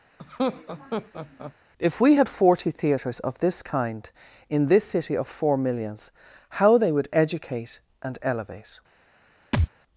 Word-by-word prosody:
If 170 Hz, +3 st, -1 dB
we 285 Hz, +5 st, +7 dB
had 275 Hz, -2 st, +4 dB
forty 180 Hz, -3 st, +3 dB
theatres 140 Hz, -6 st, -2 dB
of 130 Hz, -1 st, -7 dB
this 175 Hz, +1 st, +3 dB
kind 115 Hz, -6 st, -5 dB, 0.4 s
in 145 Hz, -1 st, +1 dB
this 200 Hz, +7 st, +6 dB
city 175 Hz, -4 st, 0 dB
of -, -, -3 dB
four 150 Hz, -3 st, -1 dB
millions, 115 Hz, -5 st, -4 dB, 0.4 s
how 215 Hz, +4 st, +6 dB
they 215 Hz, -8 st, +2 dB
would 145 Hz, -1 st, -1 dB
educate 150 Hz, -7 st, -2 dB, 0.2 s
and 130 Hz, -2 st, -8 dB
elevate! 115 Hz, -6 st, -6 dB
145 Hz, 120 wpm, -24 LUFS, 125-180 Hz, 0.4 s, we